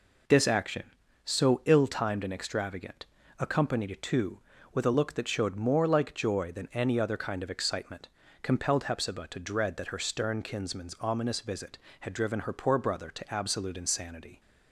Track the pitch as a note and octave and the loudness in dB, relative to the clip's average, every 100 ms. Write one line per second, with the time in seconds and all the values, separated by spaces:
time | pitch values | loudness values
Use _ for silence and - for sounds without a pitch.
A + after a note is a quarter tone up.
0 | _ _ _ C#3 C#3 G#2+ - F#2+ - _ | _ _ _ 6 6 2 0 -10 -12 _
1 | _ _ - - C3+ B2 - D#3 C3+ - | _ _ -6 4 4 6 8 6 6 0
2 | A2 G#2 G2 F#2+ - A2 G2 F#2 - - | -2 -2 -4 -6 -4 -2 -2 -6 -12 -14
3 | - _ - - C3+ - D3 B2 G2+ F#2+ | -20 _ -20 -8 -2 0 2 0 -2 -8
4 | - C3+ F#2+ G2 _ - - C3+ B2 B2+ | 0 0 0 -6 _ -20 -6 0 2 2
5 | D3 - A#2+ - G#2 G2 A#2 D3 E3 D#3 | 2 -2 -2 0 0 0 2 2 4 4
6 | C#3 - A#2 G2+ F2 E2+ E2+ A#2+ B2+ A#2+ | 2 0 2 2 -2 -8 -6 0 2 2
7 | G#2+ G#2+ - F#2+ F#2 F#2+ - F#2+ - F2+ | 2 -2 -4 -6 -6 -4 -2 -4 -8 -16
8 | - _ - - - C3 - C#3+ - B2 | -16 _ -20 -8 0 0 2 0 0 -4
9 | - F#2 E2 G2 F2+ G#2 G#2 E2+ F2+ F#2+ | -4 -6 -10 -10 -4 0 0 -2 -8 -6
10 | - - A2 A2 - G#2+ F#2+ F#2+ F2 - | -6 -2 -2 -2 -4 -6 -6 -8 -10 -6
11 | A2 A2+ A#2 A2+ - F#2 F2+ - - - | -2 0 0 -2 -6 -8 -8 -16 -20 -12
12 | - F#2+ A2 G#2+ - - C3+ C3+ A2+ F2 | -10 -2 -2 -2 -4 -2 0 2 0 -4
13 | D#2+ - - G#2+ G2 - F#2+ F2+ F2 - | -8 -12 -6 -4 -2 -4 -4 -4 -4 -4
14 | E2+ D#2+ - - _ _ _ | -6 -14 -16 -20 _ _ _